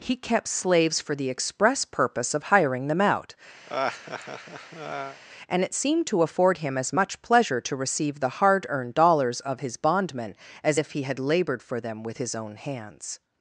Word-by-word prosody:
He 255 - -2
kept 230 -3 -1
slaves 165 -3 +3
for 150 - -5
the 135 -2 -4
express 215 - +1
purpose 120 +2 -1
of 150 0 -3
hiring 140 -10 +3
them 155 +6 +1
out, 205 - +1 2.1
and 180 +1 0
it - - -3
seemed 315 +4 +1
to 185 -6 +2
afford 180 +3 +3
him 140 -4 -5
as 130 0 -2
much 195 0 0
pleasure 230 - +4
to 145 - -4
receive 145 +2 -2
the 130 +8 -3
hard 195 -1 +5
earned 125 -4 -5
dollars 150 -7 +5
of 135 -3 -6
his 130 -3 -7
bondmen 155 - -1 0.3
as 155 +1 +2
if 155 -2 -1
he 145 - -4
had 135 0 -5
labored 150 -3 0
for 120 -3 -6
them 110 -1 -9
with 115 -1 -9
his 120 -4 -4
own 110 -2 -9
hands. 120 -5 -10
145 Hz, 180 wpm, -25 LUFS, 130-180 Hz, 2.1 s, hard